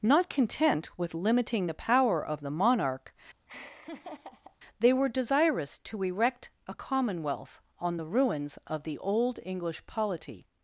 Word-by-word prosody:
Not 310 Hz, +10 st, +5 dB
content 270 Hz, -, +1 dB
with 175 Hz, -2 st, -4 dB
limiting 220 Hz, +2 st, +1 dB
the 165 Hz, -, -3 dB
power 235 Hz, -5 st, +3 dB
of 150 Hz, -1 st, -4 dB
the 140 Hz, -1 st, -7 dB
monarch, 170 Hz, -, +1 dB, 1.7 s
they 245 Hz, +2 st, +7 dB
were 270 Hz, 0 st, +2 dB
desirous 260 Hz, -, +1 dB
to 210 Hz, -3 st, -7 dB
erect 225 Hz, +7 st, 0 dB, 0.2 s
a -, -, -8 dB
commonwealth 170 Hz, -, -3 dB, 0.2 s
on 175 Hz, -1 st, -1 dB
the 165 Hz, -1 st, -5 dB
ruins 160 Hz, -, 0 dB
of 155 Hz, -1 st, -5 dB
the 155 Hz, -1 st, -6 dB
old 230 Hz, +5 st, 0 dB
English 175 Hz, -3 st, -6 dB
polity. 190 Hz, -, -4 dB
200 Hz, 135 wpm, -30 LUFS, 160-245 Hz, 1.7 s, they